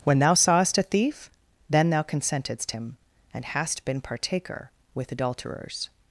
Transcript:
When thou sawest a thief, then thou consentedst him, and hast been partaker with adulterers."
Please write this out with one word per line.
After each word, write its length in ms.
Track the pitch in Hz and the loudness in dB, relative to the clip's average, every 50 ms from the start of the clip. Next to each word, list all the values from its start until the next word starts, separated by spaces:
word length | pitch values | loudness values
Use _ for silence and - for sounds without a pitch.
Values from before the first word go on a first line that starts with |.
| - | 4
When 160 | 147 143 135 | 4 4 6
thou 140 | 139 156 180 | 6 6 6
sawest 440 | - - - 170 175 185 - - | 6 6 6 6 4 4 2 2
a 40 | - | 0
thief, 480 | 185 _ - 202 226 285 302 - - - _ _ _ _ _ _ _ | 0 _ 2 2 2 0 -2 -6 -18 -20 _ _ _ _ _ _ _
then 220 | - 147 151 160 170 | 2 4 4 4 4
thou 120 | 165 151 | 2 2
consentedst 680 | 156 - - 147 - - 156 139 135 - 120 - - - | 0 0 -4 -2 -2 -2 -4 -4 -4 -6 -8 -6 -8 -8
him, 280 | - 113 113 117 - _ _ _ _ _ _ _ - | -8 -8 -10 -12 -12 _ _ _ _ _ _ _ -12
and 100 | 113 123 | -10 -10
hast 400 | - - 143 160 156 - - _ | -4 -4 -4 -4 -4 -6 -6 _
been 160 | - 135 139 | -4 -4 -4
partaker 720 | - - 120 - - - 190 185 _ - - - - - _ _ _ _ _ | -6 -8 -8 -8 -6 -4 -4 -4 _ -6 -12 -12 -14 -18 _ _ _ _ _
with 180 | 131 127 - | -8 -6 -6
adulterers." 760 | 131 127 131 127 127 - - - - - - - - - - - _ _ _ _ | -4 -4 -4 -4 -4 -6 -8 -10 -10 -8 -10 -12 -10 -10 -10 -12 _ _ _ _